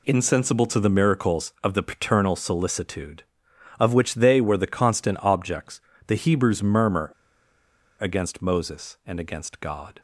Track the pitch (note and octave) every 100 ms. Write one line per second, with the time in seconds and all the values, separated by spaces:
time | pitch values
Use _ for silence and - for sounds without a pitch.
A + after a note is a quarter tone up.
0 | - B2+ B2 C3 B2+ A#2 A#2 A#2 G2+ G2
1 | G2+ F#2+ F#2+ E2 - _ G2+ G2 - -
2 | - G#2+ G2 F2 - F2 F2+ - E2+ -
3 | D#2+ D#2+ _ _ _ _ - - A2 A#2+
4 | A#2+ A#2 B2 C3 G#2+ G2+ F#2 - A#2+ A2
5 | - G2 G2+ F#2+ F2+ D#2 - - _ _
6 | - A2 E3 D3+ B2 G2+ G2+ G#2+ A2 F2
7 | D2+ _ _ _ _ _ _ _ _ _
8 | G2 F#2+ F#2 - F#2 F2+ D#2 D2 - -
9 | - F2 E2 D#2 - - D#2 D2 D2+ -